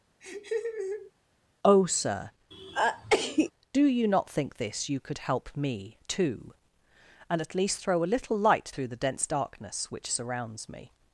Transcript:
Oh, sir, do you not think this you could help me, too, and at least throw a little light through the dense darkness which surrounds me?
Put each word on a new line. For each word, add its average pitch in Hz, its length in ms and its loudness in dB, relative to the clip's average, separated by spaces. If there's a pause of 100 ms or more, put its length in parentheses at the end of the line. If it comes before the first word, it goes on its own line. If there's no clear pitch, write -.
(1600)
Oh, 196 220 8
sir, 110 460 -4 (1400)
do 277 120 6
you 240 240 4
not 196 200 4
think - 280 -2
this - 320 -6
you 139 120 0
could - 180 -8
help - 380 -2
me, 117 420 -4 (100)
too, 139 440 0 (800)
and 170 100 0
at 160 140 -8
least 190 240 0
throw 175 240 2
a 170 40 2
little 220 320 0
light 202 340 4
through 135 160 -4
the 120 80 -8
dense 135 320 -2
darkness - 640 -4
which - 220 -8
surrounds 120 560 -6
me? - 240 -14 (220)